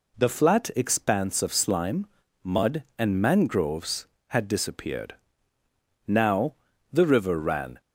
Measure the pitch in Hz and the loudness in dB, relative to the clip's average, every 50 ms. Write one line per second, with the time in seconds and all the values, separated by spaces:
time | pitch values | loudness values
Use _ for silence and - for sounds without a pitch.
0 | _ _ _ - 123 120 - - 151 160 196 233 - - - 131 123 - - - | _ _ _ 0 0 0 2 4 4 4 4 2 0 -2 -4 -4 -2 -2 -4 -2
1 | _ - 110 98 98 95 - - 95 87 - - - - 98 85 85 92 123 185 | _ 0 0 0 0 -2 -2 -2 -4 -2 -2 -2 0 0 0 0 0 -2 -2 -4
2 | 202 _ _ _ _ _ _ _ _ 92 92 95 98 117 147 160 - _ _ - | -6 _ _ _ _ _ _ _ _ -2 0 0 0 0 -2 -4 -10 _ _ -4
3 | 113 104 98 95 101 123 170 208 180 123 - 101 80 73 76 82 - - - - | -2 0 0 2 2 2 4 4 2 2 0 0 0 0 -4 -6 -6 -8 -8 -10
4 | - _ _ _ _ _ - 123 107 101 107 92 - - 78 - - 78 67 60 | -10 _ _ _ _ _ -2 -2 0 0 -4 -4 -4 -6 -10 -10 -8 -8 -6 -6
5 | 55 - - _ _ _ _ _ _ _ _ _ _ _ _ _ _ _ _ _ | -8 -12 -16 _ _ _ _ _ _ _ _ _ _ _ _ _ _ _ _ _
6 | _ - 101 113 113 107 98 95 120 151 _ _ _ _ _ _ _ _ - 147 | _ 0 2 2 4 2 2 0 -2 -4 _ _ _ _ _ _ _ _ 0 2
7 | 180 156 135 117 95 92 87 80 78 82 80 73 67 64 62 - _ _ | 4 4 4 4 4 0 -2 0 0 -2 -2 -2 -4 -8 -12 -18 _ _